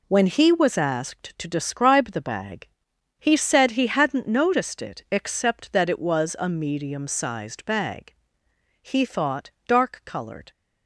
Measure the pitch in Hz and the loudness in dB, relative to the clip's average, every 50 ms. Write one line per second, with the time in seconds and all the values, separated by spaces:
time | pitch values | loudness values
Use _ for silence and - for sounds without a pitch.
0 | _ _ 190 202 196 180 - - 311 330 339 330 320 247 - 185 151 139 131 120 | _ _ 4 4 4 4 4 4 4 4 6 4 2 2 2 0 0 0 -2 -4
1 | 139 - - _ - - _ - - 170 - 165 - - - - 240 262 269 277 | -6 -10 -12 _ -20 -20 _ -14 -12 -6 -6 -4 -4 -6 -4 2 4 6 6 6
2 | 254 214 - 156 - 135 113 98 98 101 90 - - _ _ _ _ _ _ _ | 2 0 -6 -8 -6 -4 -6 -6 -6 -10 -14 -16 -18 _ _ _ _ _ _ _
3 | _ _ _ _ - 302 311 285 - - - 277 262 254 214 254 254 220 - 262 | _ _ _ _ 2 2 2 2 2 2 4 4 4 4 2 0 -2 0 2 2
4 | 294 285 - 262 - - 220 254 311 370 370 262 - - - - 117 104 98 - | 2 2 2 -4 -2 0 0 2 2 2 0 0 -2 -4 -10 -12 -12 -12 -12 -16
5 | _ _ 196 202 _ - - - - 233 233 _ - - - 196 175 170 170 - | _ _ -4 -4 _ -6 -8 -2 -2 -2 -2 _ -14 -2 0 0 2 2 -2 -2
6 | 147 170 165 156 156 165 - - 180 180 175 160 156 143 147 147 147 139 143 143 | -2 -2 0 0 0 -2 -4 -6 -4 -4 -4 -4 -4 -4 -4 -4 -6 -8 -8 -8
7 | 143 139 - - - 131 117 113 104 110 - - - - 220 214 180 123 95 - | -8 -8 -6 -6 -6 -6 -6 -8 -10 -10 -14 -12 -6 -4 -4 -2 -2 -4 -8 -10
8 | _ - _ _ _ _ _ _ _ _ _ _ _ _ _ _ _ - - 262 | _ -20 _ _ _ _ _ _ _ _ _ _ _ _ _ _ _ -4 0 0
9 | 262 - - 190 160 139 131 143 _ - _ _ _ - 240 247 254 - - - | 0 0 -2 -2 -2 -2 -4 -6 _ -14 _ _ _ 2 4 4 4 2 -4 -20
10 | _ - - 131 117 110 - - - - _ _ _ _ _ _ _ | _ -12 -10 -10 -10 -10 -14 -18 -18 -20 _ _ _ _ _ _ _